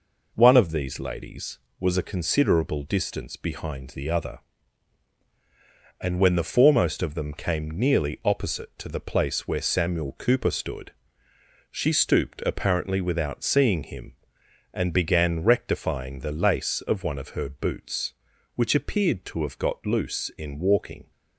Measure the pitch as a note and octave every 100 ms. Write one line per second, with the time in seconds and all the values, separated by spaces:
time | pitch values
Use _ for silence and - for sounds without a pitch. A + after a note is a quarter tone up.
0 | _ _ _ - A#2+ C3+ F2+ D#2+ C2+ -
1 | C2+ A#1+ A1 G#1 - - _ _ F#2 F2+
2 | - F#2+ D#2+ - B2+ E2 D#2 D2 C#2 G2
3 | - - A#1 - E2+ D2 D#2+ C2+ C2+ C#2+
4 | C#2+ E2+ A#1+ A1+ _ _ _ _ _ _
5 | _ _ _ _ _ _ _ _ - _
6 | F2+ F2+ F#2 F2 E2 - C#3 C#3 E2 -
7 | E2 D#2+ D2 D2 - D#2+ D#2 E2 C3 A#2
8 | D2 - G2+ G#2 G2+ - - - - D2+
9 | - F#2+ D2 - - D2+ - - F2 E2+
10 | C#2+ - - C3 F2+ - - G#1+ - _
11 | _ _ _ _ _ _ _ - D#3+ D#3
12 | - B2+ C2+ - - - G2+ F2+ - F#2+
13 | F2 E2 D2+ - - C#3+ C3 F2 - C2+
14 | A1+ - _ _ _ _ _ - F2+ F2
15 | E2+ F2 F2 E2 F2+ A#2+ - F#2 - C#2
16 | C2 C2+ D2+ D2+ G2+ D2+ - - - G#2+
17 | D#2+ C#2+ C#2 - C#2 C2+ D#2 - - -
18 | - _ _ _ _ - A#2+ C#3 - G#3
19 | G3 G#2 - E2 D2 - D#2+ - G#2 A2+
20 | C2 - - - D2+ C#2+ F#2 G2+ - -
21 | - _ _